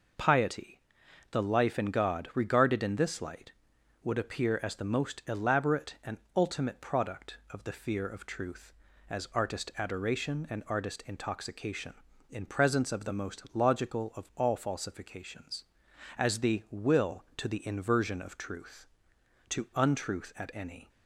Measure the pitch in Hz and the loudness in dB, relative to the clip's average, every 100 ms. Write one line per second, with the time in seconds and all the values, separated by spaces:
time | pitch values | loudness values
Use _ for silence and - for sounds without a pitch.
0 | _ - - 143 101 - - - _ _ | _ -2 4 4 4 -4 -14 -20 _ _
1 | - - _ 117 101 113 120 - 104 110 | -20 -20 _ -2 4 4 4 2 0 2
2 | 101 85 85 127 107 123 131 120 104 101 | 2 0 -2 -2 4 6 6 4 0 0
3 | 170 - 80 82 - _ _ _ _ _ | 0 0 -8 -10 -18 _ _ _ _ _
4 | 120 117 - - 117 110 107 - 101 120 | -2 -2 -2 0 0 2 -2 -4 0 0
5 | 139 - - 107 110 139 147 151 - - | 0 -6 -6 -2 2 2 2 0 -2 -14
6 | - 110 _ - 262 - 131 - - 135 | -12 -12 _ 2 2 2 -4 -4 -2 0
7 | 107 92 - - _ 101 - - - 104 | 0 -4 -16 -20 _ -10 -10 -6 -2 -2
8 | 98 107 - - 90 - - - - - | -2 -8 -12 -8 -8 -8 -18 -20 -20 -20
9 | - 104 - 120 107 104 - - 101 95 | -8 -8 -2 0 0 -2 -6 -6 -4 -2
10 | 104 123 - 147 156 107 - 107 101 - | 0 -2 -2 -4 -4 -8 -2 -2 -2 -8
11 | - 98 - - - - 110 98 - - | -12 -8 -6 -6 -8 -8 -6 -6 -10 -14
12 | - - _ 120 95 - 139 135 123 107 | -20 -20 _ -10 -6 4 4 4 0 -2
13 | 107 101 95 - - 113 123 123 120 117 | -4 -4 -4 -8 -6 4 4 4 0 -4
14 | 110 - - - 123 113 - 92 - - | -6 -8 -14 0 2 2 -2 -6 -8 -10
15 | 92 92 - - - - _ _ _ - | -14 -14 -14 -16 -14 -14 _ _ _ -20
16 | - - 120 110 120 107 - 101 113 156 | -14 0 0 4 2 2 -2 -2 6 6
17 | 95 90 _ - 113 107 107 101 95 117 | 4 -2 _ -6 -4 -4 -2 -2 4 4
18 | 104 92 - - - 87 - - - _ | 4 -2 -6 -12 -10 -10 -12 -20 -20 _
19 | _ _ _ _ _ - 117 127 135 139 | _ _ _ _ _ -6 -4 2 2 2
20 | - 92 - - 95 107 90 - - _ | -2 -6 -6 -12 -10 -10 -10 -12 -20 _